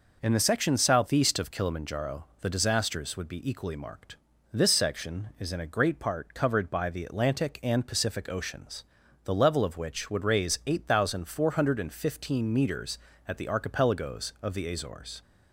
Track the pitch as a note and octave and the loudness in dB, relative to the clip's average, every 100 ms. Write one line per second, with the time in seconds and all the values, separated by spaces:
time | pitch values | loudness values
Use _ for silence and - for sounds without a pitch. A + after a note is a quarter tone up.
0 | _ _ A2+ A2+ - A#3 - B2+ - B2 | _ _ 2 4 4 2 2 4 6 6
1 | A2+ D3 C3+ - F2 - F#2 D#2+ D2 D2+ | 6 4 4 2 -4 -2 -2 0 -4 -6
2 | D2 C#2+ - _ G2 F#2 G#2+ A2+ G#2+ E2+ | -4 -8 -12 _ -4 0 2 2 2 -4
3 | D2 - E2 F2+ C3+ - F#2+ D2+ B1 G#1 | -6 -8 -8 -6 -6 -4 -6 -6 -10 -14
4 | - - _ _ _ A2 - - E2 - | -20 -20 _ _ _ 2 4 4 2 -2
5 | E2 F2 G#2 - E2+ F2+ E2 A2 D#3 D#3 | -8 -6 -8 -8 -6 -6 -6 2 2 2
6 | A2 E2+ - - C3 A2+ F#2 F2+ F2 F2 | -4 -4 -10 0 2 2 0 -2 -2 -4
7 | E2+ F#2 B2+ C3+ D3+ - B2 A#2+ A#2+ A#2 | -6 2 2 2 -4 -2 0 0 0 0
8 | A2+ G2+ - F#2 - - - - - _ | 0 -2 -4 -6 -6 -10 -14 -16 -18 _
9 | _ _ - F#2+ D3 D3+ F#2+ E2 D#2+ - | _ _ -2 4 6 6 0 0 -6 -6
10 | - G2+ G#2 A2 F2+ - - E3 - A2 | -4 -2 4 2 2 -2 -2 -4 2 2
11 | G2 F#2 F2 - D#3 D#3 C#3+ B2 E2 - | 2 -2 -8 0 0 2 2 0 -4 -2
12 | D#3 - - C3 A2 A#2 C3 C#2 A1+ - | -4 -4 -2 0 2 2 2 -2 -8 -12
13 | - - - F2+ - A2 F#2+ - C3 F#2 | -14 -16 -10 -6 -2 -2 -2 2 2 2
14 | D2 A1+ - - G#2+ F#2+ E2 E2+ D2 G1+ | -2 -6 -10 -6 -6 -4 -4 -6 -8 -14
15 | G1+ - _ _ _ | -14 -16 _ _ _